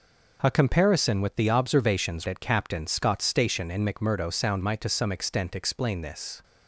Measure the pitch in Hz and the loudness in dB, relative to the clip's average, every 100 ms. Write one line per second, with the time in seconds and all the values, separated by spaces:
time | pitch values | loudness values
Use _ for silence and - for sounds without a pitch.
0 | _ _ _ _ 135 - 135 170 196 180 | _ _ _ _ 2 4 4 6 4 4
1 | - 101 98 - 107 120 127 147 110 95 | 2 0 0 2 2 2 4 2 2 0
2 | - 85 92 92 - 110 - 85 78 - | -2 -4 -6 -8 0 0 0 -6 -4 0
3 | 120 98 - - 117 - 85 92 104 - | 0 0 -2 0 0 0 -4 -2 -2 0
4 | 110 101 85 - 110 98 98 110 104 - | -2 0 -2 -2 -2 0 -2 -2 -4 -2
5 | 110 92 - 110 92 92 - - 123 92 | -2 -2 -4 -2 -4 -4 -6 -4 -4 -4
6 | 76 73 - - _ _ | -6 -10 -12 -14 _ _